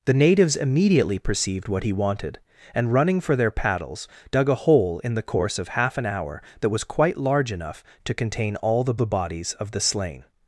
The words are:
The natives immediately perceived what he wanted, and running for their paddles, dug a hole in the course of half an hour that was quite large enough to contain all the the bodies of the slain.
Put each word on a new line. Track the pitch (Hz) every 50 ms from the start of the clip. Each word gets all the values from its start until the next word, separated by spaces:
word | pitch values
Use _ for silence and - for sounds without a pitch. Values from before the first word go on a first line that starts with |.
| _
The | - 131
natives | 135 147 165 196 196 185 160 143
immediately | - 147 135 131 156 196 208 190 135 98 80 101 92
perceived | _ - 104 - - 98 95 92 -
what | - 98 95 95
he | 107 95
wanted, | 98 101 101 98 - - 73 - - _ _ _ _ - - -
and | 117 120 117
running | 117 131 151 180 185 185
for | - - 147
their | 123 117 110
paddles, | - - - 107 95 87 - 64 73 - - _ - - - -
dug | - 135 139 139
a | 135
hole | - - 165 156 131 98 90 85 82 -
in | 120 117
the | 110
course | - - - 110 87 101 - -
of | 90 -
half | - 120 120 131 -
an | 139 120
hour | 104 101 98 80 71 76 - - - - -
that | - 110
was | 107 107 -
quite | - - - 151 175 -
large | - 139 131 139 143 139 117
enough | 104 87 82 78 80 - _ - - _ _
to | - -
contain | - 120 110 - - 110 104 104
all | - - 110 113 120 127
the | 131 117
the | 110 120
bodies | 104 107 95 90 82 85 82 85 - -
of | - 107 101
the | - 101
slain. | - - - 104 95 87 71 62 - _ _ _ _